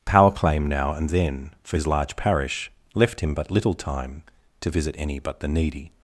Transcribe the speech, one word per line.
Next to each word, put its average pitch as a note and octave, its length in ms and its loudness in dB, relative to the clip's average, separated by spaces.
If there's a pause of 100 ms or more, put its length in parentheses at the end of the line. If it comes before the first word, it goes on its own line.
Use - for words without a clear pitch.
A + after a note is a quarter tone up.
Power G2 260 8
claim D2+ 360 0
now C#2+ 260 -2
and D2+ 160 -2
then, D2+ 420 0 (120)
for - 140 -4
his D2+ 120 0
large D2 300 0
parish D2 540 -2 (240)
left A#2 260 2
him D2+ 140 -2
but D2+ 160 -6
little G2 240 2
time C#2 480 -8 (380)
to E2+ 100 -4
visit D2+ 260 -2
any D2 220 -4
but - 220 -8
the D2 60 -6
needy. D2+ 460 -2 (200)